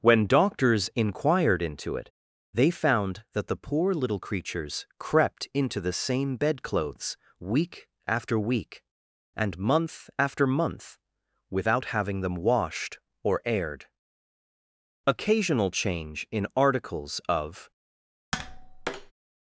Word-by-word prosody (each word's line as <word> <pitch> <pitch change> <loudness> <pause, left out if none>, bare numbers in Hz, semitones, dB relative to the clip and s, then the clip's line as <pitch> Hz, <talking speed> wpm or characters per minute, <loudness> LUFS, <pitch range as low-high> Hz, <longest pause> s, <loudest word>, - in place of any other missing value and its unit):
When 115 -2 +8
doctors 120 - +5
inquired 115 - +3
into 80 -4 -4
it, - - -7 0.5
they 135 +8 +6
found 115 - +1
that 105 - -2
the - - -2
poor 165 +8 0
little 125 - -1
creatures 85 -7 -5
crept - - +2
into 135 -6 0
the 90 -2 -2
same 130 +5 0
bedclothes 125 - -1 0.2
week 140 - -2 0.2
after 115 0 +1
week, 110 -2 -2 0.5
and 100 -5 -2
month 160 +11 +1
after 140 0 +3
month, 155 +5 -1 0.5
without 110 +7 +2
having 100 -2 -1
them 95 -1 -2
washed 110 +7 0 0.2
or - - +1
aired. 75 -2 -2 1.2
Occasional 155 - +3
change 80 -5 -3
in 105 -2 -1
articles 130 - +1
of - - -2
115 Hz, 110 wpm, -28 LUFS, 95-140 Hz, 1.2 s, When